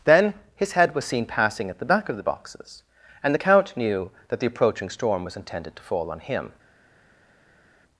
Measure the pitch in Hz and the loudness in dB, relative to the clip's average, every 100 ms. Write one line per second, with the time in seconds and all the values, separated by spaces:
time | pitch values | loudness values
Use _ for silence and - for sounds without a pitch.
0 | - 160 208 - _ _ 202 180 170 151 | 8 6 6 -2 _ _ -2 2 2 2
1 | - 123 113 - 107 - 98 87 123 208 | -4 -4 -2 0 0 0 -8 -8 0 0
2 | - 104 87 69 - - - - _ _ | 0 -4 -4 -6 -12 -20 -20 -20 _ _
3 | - - 139 147 185 196 190 - 113 98 | -20 -4 -2 0 4 4 4 -4 -2 -2
4 | 92 - _ 113 120 - 117 95 95 - | -6 -14 _ -4 -4 2 0 0 -10 -4
5 | 117 95 90 98 85 87 78 - - 92 | -2 -2 -4 -12 -10 -10 -12 -18 -6 -6
6 | 82 82 - 113 62 _ _ _ _ _ | -4 -10 -8 -8 -8 _ _ _ _ _
7 | _ _ _ _ _ _ _ _ _ | _ _ _ _ _ _ _ _ _